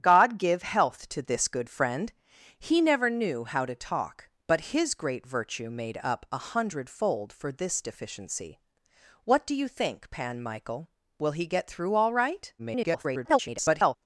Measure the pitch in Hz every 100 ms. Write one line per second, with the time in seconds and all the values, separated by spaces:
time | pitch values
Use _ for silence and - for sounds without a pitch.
0 | 180 180 240 220 180 180 - 214 143 -
1 | - - 131 120 - 127 117 - 127 127
2 | 226 _ _ _ - _ - 330 320 277
3 | 240 233 208 120 117 143 127 123 - 165
4 | 87 - - _ - 160 - 302 330 -
5 | 147 127 127 131 113 - 113 117 113 110
6 | 131 117 - 135 - 233 220 151 123 -
7 | 214 113 104 - 143 131 - - 117 -
8 | 110 - 95 - 87 - _ _ _ _
9 | - _ - 277 - 277 277 - 196 104
10 | - - 123 120 120 110 - 117 165 _
11 | _ _ 151 151 170 180 - - 175 214
12 | 220 240 254 381 - _ 226 247 196 165
13 | 147 131 120 277 - 117 - 160 180 123